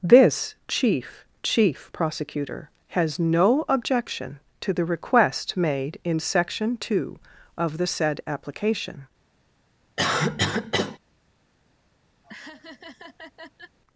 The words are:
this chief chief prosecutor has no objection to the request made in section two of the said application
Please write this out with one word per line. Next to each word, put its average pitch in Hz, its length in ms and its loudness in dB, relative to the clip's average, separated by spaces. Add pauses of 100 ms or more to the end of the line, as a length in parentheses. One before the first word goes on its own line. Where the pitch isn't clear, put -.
this 202 520 6 (120)
chief - 580 -2 (180)
chief - 480 2
prosecutor - 760 -4 (200)
has 165 300 0
no 175 480 4
objection 240 720 -2 (220)
to 196 100 -2
the 170 140 0
request 175 720 0
made 147 480 -2
in 165 140 0
section 214 580 -2
two - 420 -4 (380)
of 160 180 -2
the 175 100 -2
said 156 400 -2
application 147 840 -6 (4000)